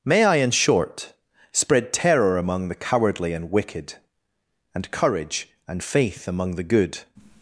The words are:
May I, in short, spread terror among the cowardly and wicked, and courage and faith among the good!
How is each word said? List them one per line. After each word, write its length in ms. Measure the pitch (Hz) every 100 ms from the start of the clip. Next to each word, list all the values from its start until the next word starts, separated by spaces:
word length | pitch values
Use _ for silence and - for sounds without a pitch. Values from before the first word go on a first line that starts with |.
May 220 | 131 190
I, 120 | 214 160
in 120 | 127
short, 640 | - - 101 - - - _ _ _ _
spread 420 | - - 135 110
terror 460 | - 175 151 98 92
among 300 | 87 92 92
the 60 |
cowardly 580 | 87 - 123 110 90 85
and 180 | 82 82
wicked, 440 | 101 101 85 73 - _ _ _ _ _ _ _
and 160 | 90 -
courage 600 | - 160 90 76 - - _ -
and 160 | 87
faith 460 | - 147 117 - -
among 280 | 90 92 87
the 120 | 87
good! 320 | 113 90 - - - - -